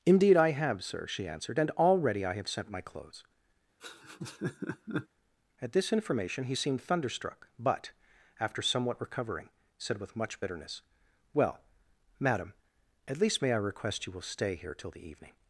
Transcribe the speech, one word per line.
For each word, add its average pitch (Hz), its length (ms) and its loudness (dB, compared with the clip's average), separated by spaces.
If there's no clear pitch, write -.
"Indeed 190 300 10
I 160 160 8
have, 135 320 -2
Sir," - 240 -8
she 98 200 -4
answered, 78 320 -4
"and 156 120 2
already 160 540 4
I 92 80 0
have 101 140 -4
sent 104 240 -6
my 92 100 -6
clothes." - 420 -14
At 120 140 -8
this 190 180 2
information 131 540 0
he 127 100 -2
seemed 135 260 0
thunderstruck; - 680 -4
but, - 320 -2
after 107 220 -4
somewhat 123 380 0
recovering, 110 500 -6
said - 220 -4
with 101 160 -10
much 110 260 -4
bitterness, 87 440 -8
"Well, 123 280 2
madam, 101 340 0
at 135 100 -6
least 208 240 2
may 131 120 2
I 113 40 4
request 101 500 -4
you 95 60 -10
will 90 80 -8
stay 98 340 -4
here 87 200 -10
till 90 160 -10
the - 160 -16
evening?" - 260 -18